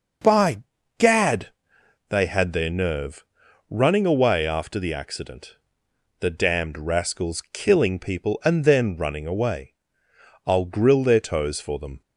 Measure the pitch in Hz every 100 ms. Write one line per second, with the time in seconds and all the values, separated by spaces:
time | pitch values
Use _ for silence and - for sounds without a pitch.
0 | _ _ 220 214 190 107 - _ _ _
1 | 226 226 185 113 - _ _ _ _ _
2 | _ 104 92 95 90 82 82 87 90 73
3 | 69 - _ _ _ _ _ 104 135 202
4 | 190 139 123 90 78 80 - 104 90 73
5 | 69 - - 64 - _ _ _ _ _
6 | _ _ 92 82 90 85 80 76 78 85
7 | 85 - 87 82 _ - - 190 107 92
8 | - 90 - 208 160 170 147 139 113 85
9 | 78 76 78 98 120 78 65 _ _ _
10 | _ _ - _ - 92 90 98 120 139
11 | 131 113 - 80 73 73 - 73 73 65
12 | _